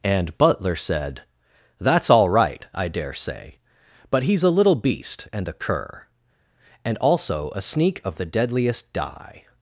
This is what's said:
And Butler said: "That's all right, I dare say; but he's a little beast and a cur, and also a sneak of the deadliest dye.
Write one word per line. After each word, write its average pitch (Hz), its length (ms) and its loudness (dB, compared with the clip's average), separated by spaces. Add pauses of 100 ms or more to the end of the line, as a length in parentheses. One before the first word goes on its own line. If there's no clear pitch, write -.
And 92 340 0
Butler 95 380 2
said: 73 460 -4 (580)
"That's 156 300 0
all 110 200 8
right, 90 440 2
I 92 140 -4
dare 80 260 -6
say; - 440 -10 (520)
but 131 140 2
he's 175 200 2
a 180 60 4
little 190 260 4
beast - 560 -4
and 98 160 -4
a 85 60 -8
cur, - 520 -6 (800)
and 113 140 -2
also 98 580 0
a 95 60 -4
sneak 170 420 -2
of 87 140 -6
the 90 80 -4
deadliest 120 680 -2
dye. - 520 -10 (180)